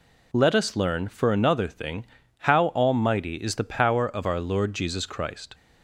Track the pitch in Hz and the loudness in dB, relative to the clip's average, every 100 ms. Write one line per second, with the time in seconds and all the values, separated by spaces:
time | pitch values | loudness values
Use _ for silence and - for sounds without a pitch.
0 | _ _ _ 120 143 220 - 107 92 85 | _ _ _ 2 4 4 0 -2 0 0
1 | 95 - 120 104 123 147 90 - 76 90 | -6 -2 0 2 2 2 -2 -6 -10 -10
2 | 113 - _ _ - 151 170 - 127 127 | -12 -20 _ _ 2 4 2 2 2 4
3 | 110 110 85 82 110 - 107 - 120 120 | 2 0 -2 -6 -4 -4 -6 0 2 2
4 | 120 107 92 87 87 95 101 101 90 90 | -2 -4 -2 -2 0 0 -2 -2 -4 -4
5 | - - 82 - - - _ _ | -8 -6 -8 -8 -18 -20 _ _